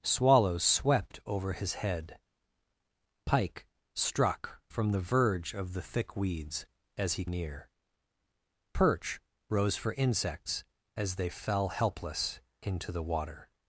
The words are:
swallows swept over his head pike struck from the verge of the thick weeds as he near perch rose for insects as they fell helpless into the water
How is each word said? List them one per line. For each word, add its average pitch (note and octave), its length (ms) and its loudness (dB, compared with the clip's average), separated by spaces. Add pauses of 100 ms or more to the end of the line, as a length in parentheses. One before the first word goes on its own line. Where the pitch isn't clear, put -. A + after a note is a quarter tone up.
swallows A2+ 600 6
swept - 600 2
over F#2+ 280 -2
his - 220 -4
head E2+ 440 -4 (1040)
pike - 420 -2 (260)
struck - 720 -2
from G#2+ 240 0
the G2 80 2
verge F#2+ 540 0
of F#2+ 200 -6
the F#2 80 -4
thick - 340 -4
weeds E2+ 500 -4 (320)
as F#2+ 160 -2
he F#2 140 -4
near E2 420 -6 (1040)
perch - 460 2 (300)
rose G2+ 280 2
for A2 160 -4
insects G#2+ 680 -2 (340)
as G2 180 -2
they F2+ 140 -2
fell G2 400 0
helpless - 720 -4 (220)
into F#2 280 -4
the E2+ 120 -4
water D#2 460 -4 (200)